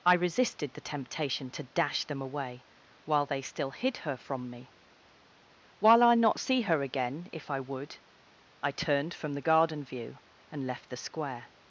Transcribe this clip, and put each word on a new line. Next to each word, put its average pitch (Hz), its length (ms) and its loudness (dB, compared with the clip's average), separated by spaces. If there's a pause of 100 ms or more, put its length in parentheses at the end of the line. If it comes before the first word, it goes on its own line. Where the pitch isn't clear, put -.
I 180 100 8
resisted 175 580 0
the - 80 -10
temptation 139 680 -6
to - 120 -10
dash - 420 -2
them 139 160 -6
away. 131 440 -6 (380)
While 147 220 2
they 139 160 -2
still 135 300 -4
hid 247 260 -2
her 147 180 -4
from 123 340 -6
me 123 220 -14 (1080)
while 226 220 10
I 240 100 8
not 226 260 4
see 262 220 2
her 165 220 2
again, 135 480 -4
if - 180 -10
I 139 100 -2
would 135 380 -8 (640)
I 143 80 0
turned 143 460 0
from 147 180 -6
the 143 80 -4
garden 160 420 2
view, 123 360 -8 (320)
and 139 160 -4
left 123 240 -8
the 127 40 -4
Square. 131 500 -8 (240)